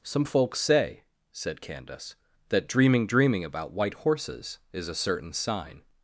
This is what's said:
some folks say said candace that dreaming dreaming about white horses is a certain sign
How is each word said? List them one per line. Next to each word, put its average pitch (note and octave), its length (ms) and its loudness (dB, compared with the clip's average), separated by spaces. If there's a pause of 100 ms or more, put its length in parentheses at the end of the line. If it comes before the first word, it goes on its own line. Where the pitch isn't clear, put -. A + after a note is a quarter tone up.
some C#3+ 220 0
folks C3 340 2
say - 440 2 (280)
said - 300 -8
candace - 560 -14 (320)
that G2 200 0
dreaming B2+ 380 6
dreaming A#2 380 2
about D#2 300 -8
white G2+ 200 -2
horses - 640 -4 (140)
is E2+ 160 -6
a E2 60 -6
certain F2 400 -4
sign G2 480 -6 (220)